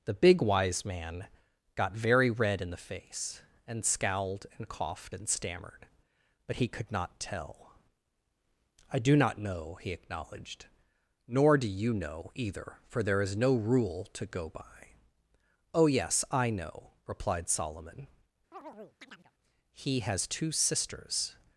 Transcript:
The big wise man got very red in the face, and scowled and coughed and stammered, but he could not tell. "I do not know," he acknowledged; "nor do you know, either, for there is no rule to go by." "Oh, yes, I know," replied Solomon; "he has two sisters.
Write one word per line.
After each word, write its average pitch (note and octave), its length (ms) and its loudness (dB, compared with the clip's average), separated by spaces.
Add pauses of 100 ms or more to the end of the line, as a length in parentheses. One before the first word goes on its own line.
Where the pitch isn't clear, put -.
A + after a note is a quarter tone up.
The A2 100 -2
big F3+ 260 8
wise F#2+ 420 2
man E2+ 440 -8 (480)
got F#2+ 180 -2
very A#2 380 4
red G#2+ 280 0
in F2+ 120 -6
the F2 60 -10
face, - 680 -10 (240)
and A2+ 180 -8
scowled G2 600 0 (100)
and A2 100 -10
coughed - 480 -6
and G2 160 -8
stammered, E2+ 580 -6 (600)
but - 100 -6
he A#2+ 120 2
could - 240 -8
not F2+ 260 -4
tell. - 560 -10 (1160)
"I C3 80 0
do C#3 160 6
not A#2 240 4
know," F2 340 -6
he - 160 -8
acknowledged; - 760 -10 (600)
"nor C#3+ 300 6
do B2 100 0
you G2+ 260 -2
know, E2 400 -6
either, - 540 -8
for - 140 -4
there G2+ 220 2
is G2 120 -2
no B2+ 200 4
rule G#2 480 2 (100)
to G#2 140 -8
go E2 220 -8
by." - 400 -18 (840)
"Oh, E3 140 6
yes, A2+ 420 2
I B2 220 2
know," E2+ 400 -8 (160)
replied F2 420 -2
Solomon; E2 580 -6 (1700)
"he C3+ 260 -2
has G#2 260 -2
two - 260 -4
sisters. - 840 -4 (200)